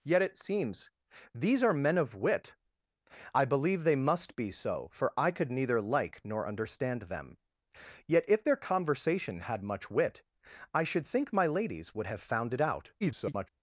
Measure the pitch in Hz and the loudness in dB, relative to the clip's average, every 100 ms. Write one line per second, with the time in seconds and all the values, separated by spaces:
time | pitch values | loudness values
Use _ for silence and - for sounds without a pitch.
0 | 139 180 190 - - 202 135 185 - _ | 2 2 2 -4 -4 -2 -2 -4 -12 _
1 | _ - - 117 175 262 240 151 143 175 | _ -20 -18 -2 2 4 4 4 2 2
2 | 139 98 139 - - - _ _ _ _ | 0 0 0 0 -4 -18 _ _ _ _
3 | _ - - 135 135 139 160 190 160 139 | _ -20 -2 0 2 2 2 2 2 4
4 | 139 170 - - 107 - 113 80 60 - | 2 0 -4 -4 -4 -2 -4 -4 -6 -2
5 | - - 160 175 147 127 127 120 104 139 | 0 2 0 0 -2 0 2 2 2 0
6 | 90 - 104 107 92 104 110 - 127 123 | 0 -8 -6 -4 -4 -4 -6 -4 -4 -4
7 | 95 85 67 - _ _ _ - - - | -6 -8 -8 -18 _ _ _ -20 -20 -18
8 | - 165 - 214 302 277 - 185 160 139 | 2 2 4 2 4 0 0 0 2 0
9 | - 180 - 87 87 110 101 98 - 107 | 2 0 -2 -6 -4 -4 -4 -6 -2 0
10 | 165 - _ _ - - - 151 165 175 | 0 -2 _ _ -20 -20 -4 -2 0 -2
11 | 147 247 294 196 170 160 214 85 82 107 | 0 -2 0 2 2 2 -2 -6 -8 -6
12 | 98 110 - 117 117 123 151 80 - _ | -4 -6 -2 -2 0 0 0 0 -8 _
13 | 180 - 101 98 92 _ | -4 -2 -4 -4 -6 _